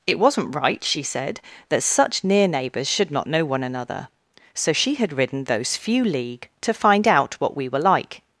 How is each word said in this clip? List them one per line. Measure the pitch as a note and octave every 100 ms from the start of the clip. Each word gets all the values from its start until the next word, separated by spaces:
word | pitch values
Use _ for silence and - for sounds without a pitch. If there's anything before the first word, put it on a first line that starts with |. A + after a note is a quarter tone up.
| -
It | E3+
wasn't | A#3+ C4 D#3
right, | - C3+ -
she | - D#3+
said, | C#3 B2+ C3+ - - - _
that | C3+
such | - - C4+ -
near | F#3+ G3+ G3
neighbours | C#3+ B2+ - C3+
should | - F3+
not | C#3 -
know | D#3+
one | D#3 C3
another, | B2+ B2+ B2 - - _ _ _ _
so | - -
she | D3 C4
had | C#4+ G#3
ridden | C3+ B2+ C3+
those | C3+ A2+ B2 -
few | - B3
league | A#3+ C#3 A#2+ A#2+ - _
to | -
find | A3 G#3+ G3+ G#3+
out | D#3 B2+
what | - C#3+
we | C#3+ B2+
were | C3+
like. | F#3 D#3+ - - _ _